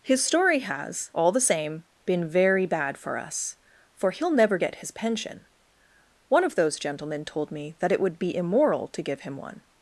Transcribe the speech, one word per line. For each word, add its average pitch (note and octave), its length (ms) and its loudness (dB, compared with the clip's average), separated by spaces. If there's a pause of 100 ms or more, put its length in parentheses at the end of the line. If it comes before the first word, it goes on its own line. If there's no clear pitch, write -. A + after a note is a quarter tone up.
His C4 220 2
story E4+ 340 2
has, F#3+ 540 -8
all E3+ 180 4
the B3 100 2
same, D#3 440 0 (200)
been F3 200 2
very F#3 400 4
bad D3 300 -2
for B2+ 220 -8
us, - 380 -8 (380)
for F#3 180 0
he'll E4+ 200 -2
never G#3+ 260 4
get E3 200 -2
his - 160 -14
pension; - 540 -6 (800)
one E4 160 4
of E4 100 -2
those D#3 240 0
gentlemen D3+ 480 -6
told D3+ 240 -6
me D3+ 300 -10
that F3+ 120 2
it - 80 2
would F3+ 200 0
be F3+ 160 -2
immoral F3+ 500 2
to - 160 -10
give C#3 200 -6
him C#3 140 -10
one." - 260 -14 (200)